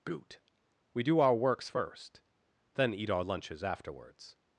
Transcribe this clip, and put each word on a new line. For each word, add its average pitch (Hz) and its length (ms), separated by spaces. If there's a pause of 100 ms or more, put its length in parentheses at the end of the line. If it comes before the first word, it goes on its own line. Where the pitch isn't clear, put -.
"Goot. - 340 (540)
We 120 100
do 160 160
our 131 160
works 120 340
first: - 540 (520)
then 123 200
eat 104 160
our 90 140
lunches 85 380
afterwards. 76 760 (220)